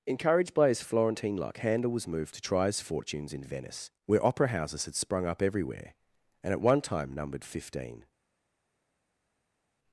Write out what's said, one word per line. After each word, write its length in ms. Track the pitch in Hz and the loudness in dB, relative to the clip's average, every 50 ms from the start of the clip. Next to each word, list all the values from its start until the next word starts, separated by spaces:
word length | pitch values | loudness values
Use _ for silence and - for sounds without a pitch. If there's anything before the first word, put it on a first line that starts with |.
| _ | _
Encouraged 480 | - 135 - - 160 160 175 180 - _ | -4 -4 0 2 2 4 4 2 2 _
by 140 | 156 147 139 | 4 6 6
his 120 | 117 - | 4 2
Florentine 560 | - - 113 113 113 113 113 - - 104 104 | 0 0 2 2 2 2 0 0 -2 -2 -2
luck 200 | 92 76 - - | -2 -4 -4 -6
Handel 340 | - - 110 110 120 120 120 | -2 0 0 2 2 0 0
was 160 | 120 117 - | -2 -2 -4
moved 260 | 87 82 80 78 - - | -2 -2 -2 -4 -4 -8
to 80 | - | -12
try 240 | - - 101 92 92 | -4 0 2 2 2
his 160 | 101 104 - | 2 0 -2
fortunes 540 | - - 82 71 - - - 73 73 73 73 | -4 -4 -4 -4 -4 -4 -6 -6 -6 -8 -8
in 80 | 71 67 | -10 -8
Venice, 480 | 64 67 67 64 - - - - - _ _ _ | -8 -8 -8 -8 -10 -12 -14 -14 -16 _ _ _
where 180 | - 104 104 - | 4 4 6 6
opera 220 | 120 - - 143 | 4 4 4 0
houses 380 | 127 110 87 78 71 78 73 - | 2 2 -2 -2 -4 -4 -6 -6
had 100 | 73 69 | -4 -4
sprung 320 | - - _ 98 92 90 | -4 -2 _ 0 0 0
up 160 | 87 85 - 101 | 0 0 2 0
everywhere 520 | 98 98 104 82 64 57 50 50 - - _ _ _ _ _ _ _ _ _ - | 2 2 0 -2 -2 -4 -8 -12 -16 -18 _ _ _ _ _ _ _ _ _ -2
and 100 | 90 98 | -2 0
at 80 | - | 4
one 200 | 95 120 135 143 | 6 6 6 6
time 320 | 143 - 104 80 71 67 67 | 2 0 -2 -2 -2 -4 -6
numbered 320 | 73 73 71 69 65 - | -6 -6 -6 -6 -10 -10
fifteen. 600 | - - 82 - - - 71 64 60 58 57 - _ _ _ _ _ _ _ _ _ _ _ _ _ _ _ _ _ _ _ _ _ _ _ _ _ _ _ _ _ _ _ _ _ _ _ _ _ | -8 -8 -8 -8 -6 -8 -8 -8 -8 -12 -16 -18 _ _ _ _ _ _ _ _ _ _ _ _ _ _ _ _ _ _ _ _ _ _ _ _ _ _ _ _ _ _ _ _ _ _ _ _ _